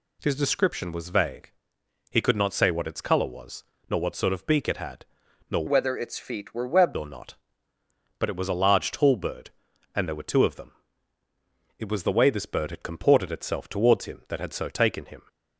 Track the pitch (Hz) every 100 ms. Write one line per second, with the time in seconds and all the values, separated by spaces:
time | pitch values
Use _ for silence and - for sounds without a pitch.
0 | _ _ 147 135 143 - - - 90 82
1 | 82 95 78 64 - _ _ _ _ _
2 | _ 117 - 107 101 - 98 82 82 -
3 | - 156 71 62 60 - _ _ _ 92
4 | 85 - 95 92 - 151 - 82 80 65
5 | - _ _ _ _ 92 78 139 131 123
6 | 117 - - 110 101 117 127 170 170 98
7 | 73 65 - - _ _ _ _ _ _
8 | _ _ 104 92 92 90 95 98 - -
9 | 143 113 82 64 - _ _ _ _ -
10 | 87 78 - 139 104 76 62 _ _ _
11 | _ _ _ _ _ _ _ _ 101 104
12 | 104 98 135 110 - 82 78 85 - 82
13 | - 139 90 82 - 78 - 98 120 117
14 | - - _ 85 85 - 73 - 117 -
15 | 73 69 _ _ _